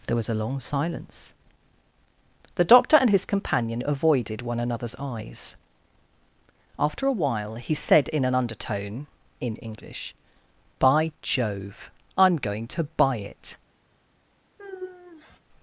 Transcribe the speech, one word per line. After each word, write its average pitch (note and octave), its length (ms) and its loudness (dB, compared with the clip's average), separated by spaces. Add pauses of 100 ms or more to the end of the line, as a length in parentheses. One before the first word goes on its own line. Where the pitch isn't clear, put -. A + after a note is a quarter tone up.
There A#2+ 80 0
was A#2 140 2
a A#2 40 0
long A2+ 260 -2
silence. D3 720 -2 (1200)
The F3 80 2
Doctor B3 340 8
and B3+ 120 4
his G3 160 4
companion A#2+ 600 -2
avoided C3+ 560 2
one A#2+ 180 -2
another's A#2+ 400 0
eyes. A#2+ 560 -6 (1200)
After D3+ 280 -2
a C4+ 80 2
while, A2+ 420 -2
he A#2+ 180 -4
said D3+ 360 4
in C#3+ 160 0
an B2+ 100 0
undertone, A2+ 720 -4 (340)
in A#2 180 -4
English: - 580 -12 (640)
"By D3+ 320 4 (100)
Jove, G2+ 680 -4 (260)
I'm F#3 200 4
going G#2+ 320 -4
to D#3+ 160 -2 (120)
buy C3+ 200 2
it." - 400 -4 (2000)